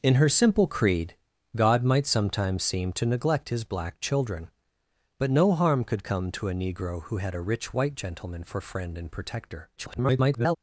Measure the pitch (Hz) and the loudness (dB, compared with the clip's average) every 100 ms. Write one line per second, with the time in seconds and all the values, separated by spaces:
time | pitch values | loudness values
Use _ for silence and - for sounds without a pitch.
0 | 135 131 151 - 233 208 190 - 104 87 | 4 4 4 6 4 4 2 4 2 2
1 | 82 - _ _ _ 113 110 120 127 131 | -2 -10 _ _ _ 2 4 4 4 2
2 | 143 113 101 - 95 95 - 95 92 - | 2 0 0 0 -2 -2 -2 -2 -4 -2
3 | 120 120 151 147 - 120 113 92 85 - | -2 0 0 -2 -2 -6 -4 -6 -6 -8
4 | - 139 120 82 82 _ _ _ _ _ | -2 -2 -2 -6 -10 _ _ _ _ _
5 | _ _ 135 135 190 165 170 139 117 104 | _ _ 2 4 4 4 2 2 0 -4
6 | - 95 90 - 101 92 92 90 90 87 | -2 -2 -2 -4 -4 -2 -4 -4 -6 -6
7 | 80 104 95 87 87 117 - 123 143 139 | -6 -6 -4 -4 -4 -4 -2 -2 -2 -4
8 | 95 85 92 87 82 98 - 95 87 85 | -8 -8 -8 -10 -8 -8 -6 -8 -6 -8
9 | 82 - - 117 - 90 - - - - | -8 -8 -8 -8 -10 -16 -16 -16 -10 -2
10 | 127 127 131 135 117 170 | 0 4 2 2 0 2